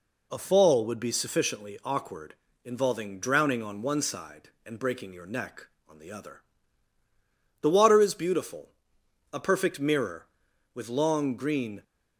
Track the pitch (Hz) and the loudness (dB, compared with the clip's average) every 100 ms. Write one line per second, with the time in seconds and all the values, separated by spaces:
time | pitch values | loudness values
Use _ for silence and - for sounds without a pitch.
0 | _ _ _ 127 - 190 185 127 110 113 | _ _ _ -10 4 6 8 6 2 -2
1 | 120 - - 170 - 110 104 101 127 139 | -2 -4 -2 0 0 -4 -12 -12 -4 -6
2 | - 87 78 - _ _ 120 120 131 110 | -6 -14 -16 -20 _ _ -14 0 0 0
3 | 104 95 110 143 147 120 107 101 123 147 | -6 -8 0 2 2 -2 -6 -6 -4 -2
4 | 139 95 78 76 - _ - 110 131 123 | -4 -6 -12 -20 -20 _ -18 -6 -4 -4
5 | 95 90 87 120 92 - - _ _ 78 | -10 -14 -8 -8 -8 -12 -20 _ _ -20
6 | 80 104 82 69 _ _ _ _ _ _ | -14 -14 -14 -20 _ _ _ _ _ _
7 | _ _ _ _ _ _ 151 190 220 214 | _ _ _ _ _ _ 2 6 8 8
8 | 202 - 170 170 - 80 - _ _ _ | 6 2 -2 -2 -2 -14 -18 _ _ _
9 | _ _ _ 143 - 185 180 - 143 151 | _ _ _ -6 0 2 0 -2 0 2
10 | 104 82 _ _ _ _ _ 127 110 123 | 0 -6 _ _ _ _ _ -14 -6 0
11 | 156 156 143 113 139 147 117 98 _ _ | 2 2 0 -2 -2 -2 -4 -10 _ _
12 | _ | _